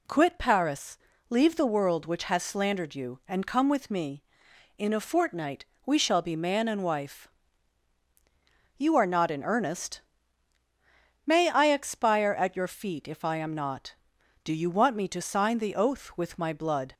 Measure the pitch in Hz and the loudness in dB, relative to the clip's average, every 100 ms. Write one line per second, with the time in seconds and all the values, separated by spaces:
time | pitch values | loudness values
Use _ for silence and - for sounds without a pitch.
0 | - 262 339 - 254 202 165 143 - - | -2 4 4 2 2 4 2 -4 -12 -20
1 | _ _ _ 233 320 330 269 208 190 165 | _ _ _ 4 4 4 0 2 2 0
2 | 156 170 - 180 - 202 196 196 160 139 | -2 -6 0 -2 -2 -2 -2 -2 -6 -8
3 | 127 127 - 190 190 247 277 285 - 196 | -10 -10 -6 -4 0 2 2 0 -2 -4
4 | 147 143 _ _ _ - _ _ 208 214 | -4 -8 _ _ _ -20 _ _ -2 -2
5 | - 330 339 170 147 139 - _ - 294 | 0 0 0 -2 -6 -8 -14 _ -2 0
6 | - 185 175 160 175 202 226 208 180 147 | 4 2 2 -4 -2 0 0 -2 -2 -4
7 | 143 - - _ _ _ _ _ _ _ | -6 -16 -20 _ _ _ _ _ _ _
8 | _ _ _ _ _ _ _ _ 294 311 | _ _ _ _ _ _ _ _ 2 4
9 | 190 175 170 143 156 226 160 175 - - | 4 4 2 0 -2 0 0 -4 -10 -14
10 | _ _ _ _ _ _ _ _ _ _ | _ _ _ _ _ _ _ _ _ _
11 | _ _ - 330 349 269 302 285 - - | _ _ 2 4 4 4 4 2 -2 0
12 | 226 214 208 180 185 185 180 - 202 151 | 2 4 2 0 -2 -2 -6 -6 -6 -6
13 | - 156 165 160 156 156 139 131 - - | -8 -6 -4 -4 -4 -4 -4 -6 -12 -20
14 | _ _ _ _ - 160 175 175 262 214 | _ _ _ _ -6 -2 -2 2 2 2
15 | 185 180 - 202 208 233 214 - 233 262 | -6 -6 -4 -2 0 0 -2 0 0 -2
16 | - - 170 - 165 151 160 143 131 | -10 -6 -6 -4 -6 -4 -2 -2 -4